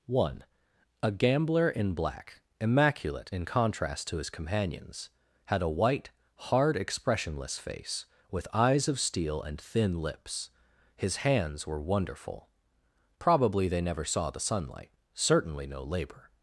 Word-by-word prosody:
One, - - 0 0.6
a 110 - +3
gambler 160 - +4
in 105 -9 -1
black, - - -5 0.2
immaculate 140 +6 +3
in 90 -3 -4
contrast 115 +2 0
to - - -4
his - - -4
companions, 90 0 -5 0.4
had 100 -2 0
a 85 - +1
white, 80 - +1 0.2
hard, 140 +5 +3
expressionless 70 -5 -2
face, - - -6 0.3
with - - -5
eyes 130 +6 +5
of 145 -4 0
steel 75 -9 0
and 75 0 -9
thin 100 -7 0
lips. 75 -5 -6 0.4
His 95 -2 -1
hands 85 - +1
were 75 -1 -5
wonderful. 95 +3 -3 0.7
Probably 120 - +4
they 90 -1 0
never 85 -3 -3
saw - - 0
the - - -10
sunlight, - - -3 0.2
certainly 70 -4 +3
no 70 -1 -9
labor. 85 +5 -6
95 Hz, 135 wpm, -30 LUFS, 80-125 Hz, 0.7 s, eyes